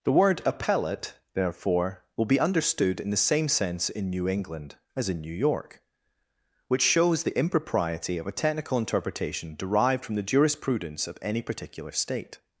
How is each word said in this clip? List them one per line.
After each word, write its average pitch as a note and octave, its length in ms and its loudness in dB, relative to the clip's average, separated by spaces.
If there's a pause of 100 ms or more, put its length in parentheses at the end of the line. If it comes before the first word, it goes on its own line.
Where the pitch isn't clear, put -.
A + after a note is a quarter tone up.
The B2+ 80 2
word F3+ 340 4
"appellate," A#2+ 680 0 (220)
therefore, F2+ 680 0 (140)
will A2+ 80 2
be B2+ 140 4
understood G2 600 2
in G2+ 120 -2
the G2+ 60 0
same D3+ 300 2
sense F2+ 420 -2
in G2 200 -2
New F2+ 180 0
England E2 480 -4 (200)
as A2+ 140 -2
in E2+ 120 -2
New D#2 120 -8
York, A#2 500 -2 (840)
which B2+ 140 2
shows E3+ 420 4
the - 140 -2
impropriety F2+ 800 0
of D#2+ 100 -4
a G2 40 -4
technical D3+ 460 -2
interpretation F2 800 -2
derived G#2+ 480 2
from A2 120 -4
the G#2 80 -2
jurisprudence A#2 840 0
of E2+ 140 -12
any G#2+ 200 -2
particular - 500 -8
State. - 480 -6 (200)